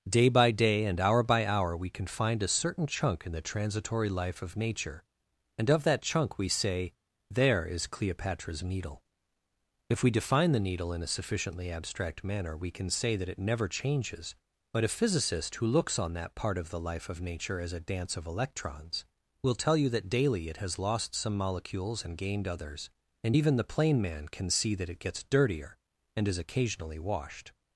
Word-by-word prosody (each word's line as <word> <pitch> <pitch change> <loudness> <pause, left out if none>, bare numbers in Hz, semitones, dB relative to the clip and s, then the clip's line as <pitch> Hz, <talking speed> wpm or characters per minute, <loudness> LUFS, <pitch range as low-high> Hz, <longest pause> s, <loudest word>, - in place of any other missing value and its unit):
Day 120 +5 +8
by 120 -1 +8
day 110 -1 +4
and 90 -4 -1
hour 105 +6 +6
by 115 -1 +4
hour 100 -5 +1
we 90 +2 -5
can 95 +1 -7
find 110 +3 0
a 95 - +1
certain 170 - +2
chunk 90 - -1
in 85 - -7
the 80 - -5
transitory 105 +3 -2
life 90 -1 -3
of 90 0 -9
nature 110 -1 -3 0.6
and 110 - +1
of 155 0 +6
that 155 -4 +4
chunk 160 -10 0
we 95 -2 -1
say, 90 -2 +1 0.4
'There 125 -10 +4
is 85 -2 -2
Cleopatra's 90 -4 -4
Needle.' 90 -3 -6 0.9
If 120 - +2
we 125 - +7
define 135 +8 +4
the 125 - +4
Needle 90 -3 -2
in 85 -1 -5
a - - -1
sufficiently 90 0 -3
abstract 80 -1 -6
manner 95 -6 -4
we 90 +2 -6
can 90 +2 -6
say 115 +5 +2
that 95 -3 -4
it - - -8
never 110 +2 0
changes. 100 - -2 0.4
But 115 - +1
a 110 - +2
physicist 215 -10 +1
who 120 -6 -1
looks 160 +9 +3
on 85 - -2
that 85 -1 -7
part 105 -4 -2
of 85 -2 -6
the 85 - -5
life 85 0 -6
of 90 - -8
nature 90 +1 -4
as 85 -1 -5
a 85 - -6
dance 90 +2 -4
of 90 - -8
electrons, 80 -1 -5 0.4
will 130 -2 +4
tell 155 +8 +3
you 145 -3 +4
that 110 -6 -2
daily 120 - +2
it 80 - -9
has 95 -3 -4
lost 105 +3 -1
some 105 -2 -1
molecules 95 +3 -3
and 85 -1 -9
gained 100 +1 -3
others, 75 -4 -7 0.3
and 115 +5 +2
even 150 -2 +5
the 115 - +1
plain 155 -6 +3
man 80 -4 -5
can 90 0 -6
see 105 +4 +4
that 90 -2 -5
it 90 - -10
gets 95 -1 -5
dirtier 130 - +2 0.4
and 105 -2 0
is 95 - 0
occasionally 85 -6 -3
washed. 95 -2 -6
95 Hz, 200 wpm, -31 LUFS, 85-115 Hz, 0.9 s, Day